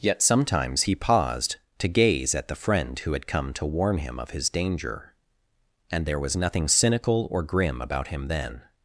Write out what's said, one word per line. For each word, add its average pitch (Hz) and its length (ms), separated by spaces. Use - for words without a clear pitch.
Yet 104 220
sometimes 78 600
he 95 140
paused 65 600
to 95 100
gaze 85 440
at 69 140
the 73 80
friend 69 460
who 78 120
had 67 120
come 69 300
to - 100
warn 90 320
him 62 220
of 62 100
his - 220
danger; 85 640
and 82 140
there 73 140
was 69 180
nothing 87 300
cynical 117 640
or 90 100
grim 80 400
about 67 280
him 69 200
then. 69 340